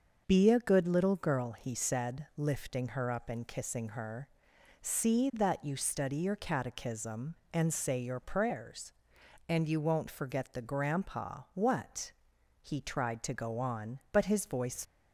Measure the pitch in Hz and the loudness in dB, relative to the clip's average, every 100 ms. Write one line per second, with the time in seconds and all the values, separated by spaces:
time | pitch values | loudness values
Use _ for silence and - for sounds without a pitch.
0 | _ _ - 190 202 240 - 190 175 175 | _ _ 4 8 8 6 6 6 6 4
1 | 190 196 175 135 120 110 135 117 - 127 | 4 2 2 0 0 -6 -6 -4 0 0
2 | 120 131 151 - 147 131 - 127 123 135 | 0 -4 -10 -4 -2 -2 -4 -4 -4 -2
3 | 123 120 - 117 120 - - 123 113 110 | -2 -4 -4 -8 -6 -8 -6 -6 -6 -6
4 | 110 113 139 _ _ _ - - - - | -8 -8 -12 _ _ _ -20 -12 -4 0
5 | 226 226 269 220 196 - 147 139 - - | 2 4 2 2 2 2 -2 -2 -2 -2
6 | 139 143 185 208 - 147 123 - 127 113 | -2 0 -2 -2 -2 -2 -2 -6 -6 -4
7 | 113 110 139 - _ 170 160 - - 127 | -6 -6 -8 -10 _ 2 2 2 0 -2
8 | 123 127 - 190 226 143 117 - - _ | -2 -6 -2 0 0 -2 -8 -14 -16 _
9 | _ - - - - 165 156 156 151 160 | _ -20 -20 -20 0 2 2 2 2 0
10 | - - 135 135 - 127 117 139 143 170 | -2 -6 -2 -2 -4 -8 -4 0 2 0
11 | 196 208 - - - 180 226 180 - - | -2 -6 -6 -10 -10 0 2 2 -4 -10
12 | - _ _ _ _ _ - 143 - - | -12 _ _ _ _ _ -6 -6 -4 -2
13 | 120 117 - 123 113 113 127 110 107 131 | -2 -2 -6 -6 -4 -2 -2 -2 -6 -10
14 | _ 208 196 208 - 131 123 - - _ | _ 2 4 0 0 -4 -4 -6 -14 _
15 | _ | _